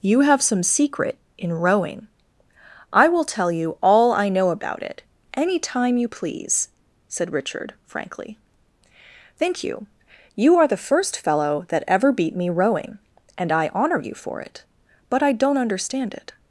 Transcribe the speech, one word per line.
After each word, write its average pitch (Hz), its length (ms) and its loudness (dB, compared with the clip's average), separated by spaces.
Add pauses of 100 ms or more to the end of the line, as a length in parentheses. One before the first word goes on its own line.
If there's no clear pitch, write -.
"You 220 180 4
have 277 200 4
some 185 220 0
secret - 560 -2 (180)
in 170 160 -6
rowing." 180 540 0 (840)
"I 262 160 6
will 339 160 2
tell 185 280 -2
you 165 320 -2
all 220 300 6
I 202 160 0
know 185 200 2
about - 320 -4
it, - 220 -12 (320)
any 339 240 0
time 247 360 0
you 240 120 0
please," - 640 -4 (380)
said 175 240 -6
Richard, - 440 -6 (100)
frankly. - 540 -12 (960)
"Thank 349 260 -2
you; - 220 -8 (500)
you 302 220 6
are 320 100 6
the 196 180 -2
first - 340 0
fellow 151 480 0
that - 200 -2
ever 214 240 4
beat 170 240 -2
me 175 140 -2
rowing, 180 480 0 (400)
and 170 140 -4
I 160 240 0
honor 285 260 0
you - 140 -10
for - 260 -10
it, - 240 -20 (420)
but 262 140 0
I 285 120 2
don't 269 260 0
understand 233 560 -4
it. - 180 -18 (180)